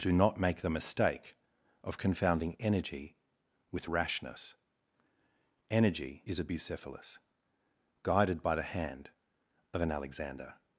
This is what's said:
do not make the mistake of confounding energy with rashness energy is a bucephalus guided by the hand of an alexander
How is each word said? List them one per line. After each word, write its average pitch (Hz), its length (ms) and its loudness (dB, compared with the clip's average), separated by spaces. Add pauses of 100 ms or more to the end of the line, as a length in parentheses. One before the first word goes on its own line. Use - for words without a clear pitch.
do 95 100 2
not 98 280 6
make 92 220 2
the 85 140 0
mistake - 600 0 (480)
of 95 140 -6
confounding 87 600 2
energy 87 600 -2 (520)
with 85 200 -6
rashness 82 640 -4 (1160)
energy 80 540 2
is 92 120 -4
a 87 60 -2
bucephalus 80 760 -8 (840)
guided 92 400 2
by 82 140 2
the 78 120 -4
hand 71 420 -6 (640)
of 87 80 0
an 82 120 2
alexander 69 640 -8 (240)